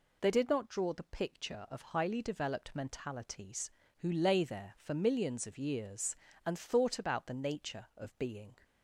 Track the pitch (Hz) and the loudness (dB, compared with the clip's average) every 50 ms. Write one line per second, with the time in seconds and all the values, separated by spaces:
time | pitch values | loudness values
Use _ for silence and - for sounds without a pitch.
0 | _ _ _ _ - 196 196 240 254 247 - 269 226 - - 202 185 175 165 - | _ _ _ _ 4 6 6 6 6 6 2 2 2 -2 -2 0 0 0 0 -4
1 | 170 _ - - 185 - _ - - - - 104 104 - 135 127 - - - 165 | -8 _ -4 -2 -2 -4 _ -8 -8 -8 -8 -10 -8 -10 -10 -10 -10 -2 0 2
2 | 165 180 214 240 233 - 196 - 147 139 135 - _ - - 147 135 135 - - | 2 2 0 -2 -2 -4 -2 0 0 0 0 -2 _ -6 -6 -4 -4 -4 -6 -8
3 | - 147 139 123 110 - - - 101 95 110 - - - _ _ _ _ _ _ | -8 -6 -6 -6 -8 -10 -12 -12 -12 -10 -8 -8 -8 -8 _ _ _ _ _ _
4 | - 175 175 160 170 190 190 185 170 135 110 98 101 98 - - - - 147 156 | -2 0 2 4 6 6 6 6 4 2 -2 -8 -8 -12 -16 -14 -6 -4 -2 4
5 | 185 233 269 247 202 139 123 120 - 110 - 131 135 147 143 117 107 98 98 104 | 4 4 4 4 0 0 -2 -4 -6 -8 -6 -4 -2 -2 -2 -2 -4 -6 -6 -4
6 | - - - - - - - - _ 170 175 170 - - - 240 254 233 - - | -4 -4 -4 -6 -18 -20 -20 -8 _ -4 -4 -4 -2 4 4 6 6 4 0 -2
7 | 202 160 131 113 _ - 127 131 135 143 151 147 - - - 101 104 _ _ - | 0 0 0 0 _ -6 -6 -2 -2 -2 -2 -2 -6 -10 -10 -10 -14 _ _ -12
8 | 107 104 _ _ 127 123 110 104 107 101 127 - - _ _ _ | -12 -12 _ _ -4 -4 -4 -8 -12 -16 -20 -20 -20 _ _ _